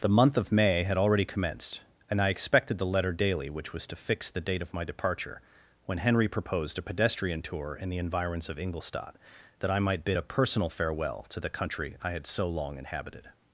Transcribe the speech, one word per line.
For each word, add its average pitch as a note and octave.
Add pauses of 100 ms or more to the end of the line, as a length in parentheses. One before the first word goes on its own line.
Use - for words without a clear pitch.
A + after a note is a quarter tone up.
The G#2
month B2
of G#2+
May G2+
had F#2
already G2+
commenced, - (260)
and G2+
I G2
expected G2+
the F#2+
letter F#2
daily E2+
which D2+
was -
to E2
fix -
the F2+
date F2+
of E2+
my E2+
departure, - (440)
when F#2
Henry A2+
proposed F2+
a F2+
pedestrian F2+
tour D2
in F#2
the F2+
environs F2
of D2+
Ingolstadt, E2+ (440)
that F#2+
I F#2+
might F#2+
bid F#2+
a F2
personal G#2+
farewell D#2
to -
the D2+
country D#2
I F2+
had D#2+
so F#2
long C#2+
inhabited. C2+ (260)